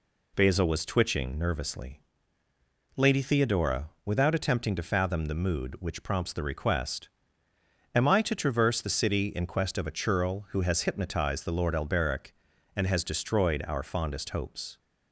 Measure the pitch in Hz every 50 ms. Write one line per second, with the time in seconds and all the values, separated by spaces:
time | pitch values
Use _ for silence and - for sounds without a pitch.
0 | _ _ _ _ _ _ _ - 98 98 90 95 92 82 80 76 - - - 120
1 | 113 - - 76 65 64 67 76 85 87 82 71 71 - - - 64 65 69 _
2 | _ _ _ _ _ _ _ _ _ _ _ _ _ _ _ _ _ _ _ -
3 | 135 139 135 139 131 - 147 143 139 110 104 87 80 69 64 65 76 76 _ _
4 | _ 101 107 123 135 151 160 156 - - 127 117 - 113 98 85 82 - 107 98
5 | 95 90 87 80 78 76 78 82 92 95 82 69 64 65 67 - 90 85 - -
6 | _ - 101 92 85 - - - 73 71 67 - - 117 92 65 62 - - -
7 | - _ _ _ _ _ _ _ _ _ _ _ _ _ _ _ _ _ - 120
8 | 127 143 180 214 220 - - - - 143 120 117 113 113 117 - - 101 - -
9 | - 104 101 101 98 104 - 85 87 - - 98 95 92 - 98 80 78 - -
10 | - 113 98 90 90 92 95 101 101 - - 98 90 90 85 - - - - -
11 | 95 - - 85 76 71 69 - - - 85 87 87 85 78 78 76 78 90 87
12 | 82 73 69 67 - - _ _ _ _ _ _ _ _ _ 101 95 95 98 87
13 | - - 82 - - - 110 107 95 85 78 73 - - 76 69 - - - 90
14 | 80 78 69 71 - - - 80 65 - _ - - - - _ _ _ _ _
15 | _ _